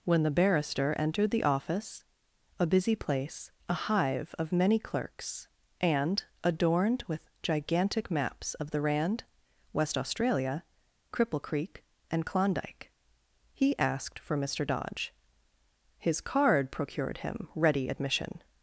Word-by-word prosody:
When 170 -2 +4
the 155 - +3
barrister 150 -4 +3
entered 160 +7 +1
the 230 - +2
office, 150 +8 0 0.6
a 175 - +4
busy 185 +6 +4
place, 140 -5 -3 0.2
a 175 - +2
hive 175 -7 0
of 160 -1 -2
many 185 +5 +5
clerks, - - -5 0.3
and 165 +3 +2 0.2
adorned 175 +7 +3
with 160 -3 -6
gigantic 175 +8 +1
maps 145 -7 -2
of 150 0 -7
the 150 - 0
Rand, 150 +9 0 0.5
West 155 0 +1
Australia, 165 - 0 0.5
Cripple 225 - +1
Creek, 150 +4 -4 0.3
and 165 0 -1
Klondike, 190 +1 -1 0.6
he 275 0 +3
asked 135 0 0
for 155 - -4
"Mister 140 -1 -1
Dodge." - - -3 0.9
His 165 -2 +1
card 150 - +4
procured 145 -3 -4
him - - -6
ready 150 -5 +3
admission. 140 0 -2
160 Hz, 125 wpm, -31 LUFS, 150-190 Hz, 0.9 s, many